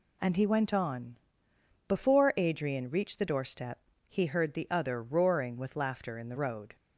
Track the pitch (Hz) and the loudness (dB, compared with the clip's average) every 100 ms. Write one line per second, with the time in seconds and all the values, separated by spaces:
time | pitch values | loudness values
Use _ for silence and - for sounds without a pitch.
0 | _ _ 185 175 208 220 220 202 170 123 | _ _ 0 2 2 2 2 0 0 -4
1 | 120 120 _ _ _ _ _ _ _ 196 | -10 -16 _ _ _ _ _ _ _ 2
2 | 262 277 277 - 170 160 147 135 123 165 | 6 6 6 4 0 0 -2 -4 -2 -2
3 | 202 - 185 139 131 - 123 123 _ _ | -2 -4 -2 -2 -2 -6 -6 -10 _ _
4 | _ - 170 170 160 151 180 175 131 120 | _ -2 0 0 0 -2 -2 -2 -2 -4
5 | 117 156 185 170 123 120 131 151 139 127 | -2 2 4 2 -2 -6 -8 -4 -4 -6
6 | - 117 117 123 139 113 104 - _ | -10 -10 -8 -4 -4 -4 -12 -20 _